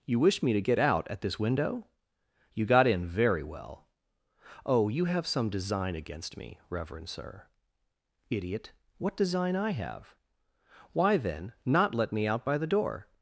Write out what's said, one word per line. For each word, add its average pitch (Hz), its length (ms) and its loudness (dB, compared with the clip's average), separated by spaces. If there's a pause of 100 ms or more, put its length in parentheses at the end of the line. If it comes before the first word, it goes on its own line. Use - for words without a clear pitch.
"You 120 140 0
wish 180 220 4
me 127 120 4
to 104 80 2
get 117 180 2
out 117 320 2
at - 120 -6
this 98 160 -4
window?" 147 480 0 (680)
"You 107 120 -2
got 127 220 6
in 90 180 2
very 87 380 2
well." 76 440 -14 (760)
"Oh, 117 220 4
you 151 180 0
have 175 200 0
some 113 240 0
design 95 460 -2
against 80 420 -10
me, 62 220 -14 (100)
reverend 82 400 -8
sir." - 380 -14 (840)
"Idiot! 98 420 -6 (260)
what 185 180 -4
design 180 400 0
I 208 160 -2
have?" 80 440 -8 (760)
"Why, 190 260 2
then, 90 360 -4 (100)
not 165 300 4
let 113 200 0
me 107 160 0
out 113 160 0
by 143 140 0
the 156 80 -2
door?" 180 420 -2 (140)